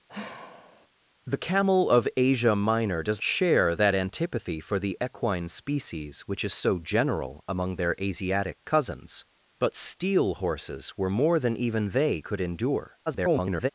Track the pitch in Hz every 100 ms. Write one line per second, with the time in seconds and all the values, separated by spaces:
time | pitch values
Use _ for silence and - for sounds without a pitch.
0 | _ 202 196 - - - - - _ _
1 | _ _ - - - 190 196 190 180 120
2 | 101 - 131 131 117 104 104 113 110 85
3 | 80 104 - - 180 131 87 85 104 95
4 | 95 - 170 120 - 80 - 98 98 90
5 | 131 - 117 92 87 - - 143 - 80
6 | 73 - - 98 104 - 117 92 80 104
7 | 143 90 65 71 - 90 92 87 87 -
8 | 98 90 92 95 95 - - 156 123 80
9 | - - - _ _ _ 120 - - -
10 | 190 190 110 82 92 78 - 69 67 -
11 | 95 101 151 165 123 117 120 110 104 110
12 | 151 85 - 95 90 85 123 143 - _
13 | - 113 92 151 92 85 131